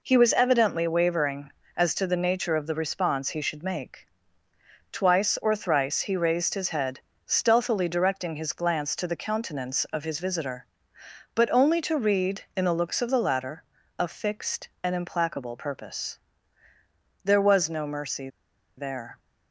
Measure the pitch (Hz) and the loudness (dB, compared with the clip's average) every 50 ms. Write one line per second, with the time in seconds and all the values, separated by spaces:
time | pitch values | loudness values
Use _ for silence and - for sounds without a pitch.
0 | _ - 262 247 240 226 - - 254 247 254 233 226 190 - 165 170 165 160 170 | _ 4 6 6 8 6 6 2 4 4 4 4 4 2 2 0 -2 2 2 2
1 | 175 175 170 170 151 143 139 139 147 - _ _ _ _ _ - 175 160 - - | 2 2 2 2 0 0 -2 -6 -10 -14 _ _ _ _ _ 0 0 0 2 -2
2 | 196 180 180 175 175 180 190 185 - 180 160 156 147 156 156 151 160 - - - | 0 0 0 0 0 0 -2 -2 -2 0 0 0 0 -2 -4 -4 -4 -6 -2 -2
3 | 190 170 143 135 139 - - 156 147 - - 147 160 185 185 151 127 - - - | 0 0 0 -2 -4 -4 -6 -4 -6 -6 -8 -6 -6 -6 -6 -6 -8 -10 -16 -20
4 | - _ _ _ _ _ _ _ _ _ _ _ _ _ - _ _ _ - - | -20 _ _ _ _ _ _ _ _ _ _ _ _ _ -20 _ _ _ -6 2
5 | 202 180 180 190 202 - - - - 214 214 214 - 185 160 143 135 139 - - | 4 4 4 4 4 0 -2 0 0 0 0 0 2 2 2 2 2 0 -2 -4
6 | - - 190 180 170 165 165 170 170 - - 196 185 - - 151 135 131 131 - | -2 -2 0 0 2 2 0 0 -2 -4 -4 -4 -4 -4 -2 -2 -2 -2 -4 -8
7 | _ _ _ _ _ - - - - 226 220 240 233 - 226 190 180 170 165 175 | _ _ _ _ _ -4 -4 0 4 4 4 4 4 0 0 0 0 0 0 2
8 | 180 190 190 _ - 165 156 147 160 147 - - 175 170 170 156 147 147 - - | 2 0 0 _ -6 -6 -6 -6 -6 -8 -6 -2 0 0 0 0 -2 -4 -4 -6
9 | - 160 170 - - - 214 220 226 - 151 139 127 127 135 - - - - 151 | -4 -4 -4 -6 -2 -4 -2 -2 -2 -4 -6 -6 -6 -4 -4 -4 -4 -4 -6 -4
10 | 143 160 151 - 170 185 175 175 135 135 123 123 - _ _ _ _ _ _ - | -4 -4 -6 -4 -4 -4 -4 -2 -4 -4 -6 -8 -12 _ _ _ _ _ _ -20
11 | - - - - - _ _ - 233 - - 247 269 302 330 339 - - 320 285 | -20 -20 -20 -20 -20 _ _ 2 2 4 6 4 6 6 4 0 0 -2 -2 2
12 | 214 214 202 190 185 185 196 - - _ _ 190 185 180 170 165 170 170 - - | 2 2 2 2 0 -2 -2 -6 -12 _ _ 0 0 2 2 2 0 -2 -2 -4
13 | 247 233 262 247 208 156 131 131 127 131 151 - _ _ _ _ _ _ _ - | 0 0 2 2 2 2 0 0 -2 -6 -10 -10 _ _ _ _ _ _ _ -4
14 | - 165 - - - 208 208 214 - - - - - - _ _ - 180 180 180 | -4 -4 -4 -4 -4 -4 -4 _ -6 -8 -6 -8 -10 -18 _ _ -4 -4 -2 -2
15 | 175 - - 175 170 165 - 143 123 123 120 - - 147 135 - 110 95 - - | -4 -4 0 0 0 0 -2 -6 -8 -8 -10 -6 -6 -6 -6 -6 -10 -12 -10 -10
16 | - - - _ _ _ _ _ _ _ _ _ _ - _ _ _ _ _ _ | -10 -10 -12 _ _ _ _ _ _ _ _ _ _ -20 _ _ _ _ _ _
17 | _ _ _ _ _ 190 202 202 196 202 202 190 175 170 165 156 151 147 147 147 | _ _ _ _ _ 2 4 4 6 4 4 4 2 -2 -4 -4 -4 -4 -4 -6
18 | 147 - - - 135 135 _ _ _ _ _ _ _ _ _ - 143 139 135 127 | -6 -6 -8 -8 -10 -12 _ _ _ _ _ _ _ _ _ -10 -8 -6 -6 -8
19 | 117 117 117 120 _ _ _ _ _ _ | -8 -12 -16 _ _ _ _ _ _ _